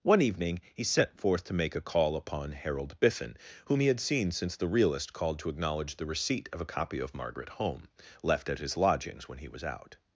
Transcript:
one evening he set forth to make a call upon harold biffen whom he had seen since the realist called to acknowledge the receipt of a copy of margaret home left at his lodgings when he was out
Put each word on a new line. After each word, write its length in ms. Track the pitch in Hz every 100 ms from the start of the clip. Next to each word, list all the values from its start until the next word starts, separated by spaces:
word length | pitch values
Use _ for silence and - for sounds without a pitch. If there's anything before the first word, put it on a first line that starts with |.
one 180 | - 208
evening 400 | 131 92 85 87 -
he 100 | -
set 360 | 120 - 127 -
forth 240 | 101 90
to 100 | -
make 220 | 87 80
a 60 | 85
call 340 | - 85 78
upon 380 | 78 - 78 73
harold 460 | 71 80 69 71 -
biffen 380 | 117 - 58 - - -
whom 160 | - 139
he 60 | 139
had 120 | 120
seen 320 | - 143 92
since 240 | - 87
the 120 | - 87
realist 460 | 117 98 69 -
called 240 | - 82 76
to 100 | 82
acknowledge 480 | 73 80 76 76 -
the 100 | 78
receipt 420 | 78 - 135 -
of 80 | 85
a 60 |
copy 320 | 85 - 82 65
of 160 | 65
margaret 360 | 67 60 67 -
home 380 | - 104 64 - _ - -
left 260 | 80 76 -
at 80 | 71
his 180 | 71
lodgings 540 | 82 95 76 - - -
when 80 | 64
he 100 | 69
was 160 | 62
out 340 | 80 55 50 - _